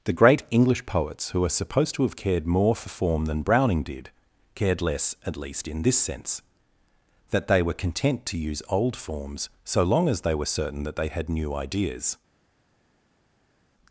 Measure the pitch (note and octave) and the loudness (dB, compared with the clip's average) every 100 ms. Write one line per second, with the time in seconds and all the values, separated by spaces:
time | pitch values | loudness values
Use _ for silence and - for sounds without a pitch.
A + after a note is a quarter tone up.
0 | - F2 A#2 G#2+ - A#2 B2+ A#2 - F2 | -4 8 8 8 2 4 4 2 0 -2
1 | D2+ - - F#2 F2 - F#2+ C3+ D#3+ - | -2 -6 -4 0 0 0 0 0 0 0
2 | B2 - G2 F2+ D#2+ F2+ G#2 A#2 - - | -2 -2 -2 0 2 4 4 0 -6 -4
3 | F2+ D#2+ D#2 D#2 D2+ A#2 C3+ E2 C#2 C2 | 0 0 0 -2 2 2 2 0 -2 -10
4 | C2 _ _ _ _ - G2 F2+ E2+ C#2+ | -14 _ _ _ _ -2 0 0 -2 -2
5 | - - - D2 C#2+ C#2+ D#2+ D#2 A#2 B2 | -4 -6 -10 -8 -8 -8 -8 0 0 2
6 | - B1 - - _ _ _ _ _ _ | -2 -6 -8 -8 _ _ _ _ _ _
7 | _ _ _ G#2 - G2 E2+ D#2+ F2+ - | _ _ _ -4 2 2 2 -2 -4 0
8 | C#3+ B2 - E2+ D#2 D2 - F#2+ B2 - | 0 0 -4 -4 -4 -6 -4 -2 -2 -4
9 | - D2+ C#2+ C#2 - _ - G#2+ F2+ C3+ | -8 -8 -8 -8 -10 _ -2 0 2 2
10 | F3 G2+ E2+ D#2 D2 - D2+ C#2+ D2 D2+ | 2 0 0 -2 -2 -4 -4 -6 -6 -4
11 | D#2 E2+ D#2 D#2+ D2+ C#2+ C2+ G2 F2 B1 | -4 -4 -4 -2 -2 -6 -4 -2 -4 -4
12 | - - _ _ _ _ _ _ _ _ | -6 -6 _ _ _ _ _ _ _ _
13 | _ _ _ _ _ _ _ _ _ | _ _ _ _ _ _ _ _ _